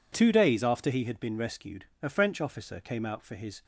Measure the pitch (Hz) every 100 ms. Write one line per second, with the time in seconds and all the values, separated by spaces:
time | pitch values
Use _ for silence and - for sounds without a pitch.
0 | _ - 226 214 185 110 120 120 147 127
1 | 120 113 117 110 117 - 95 95 - _
2 | 143 - 202 180 147 - - 90 - 117
3 | 110 107 - 98 107 95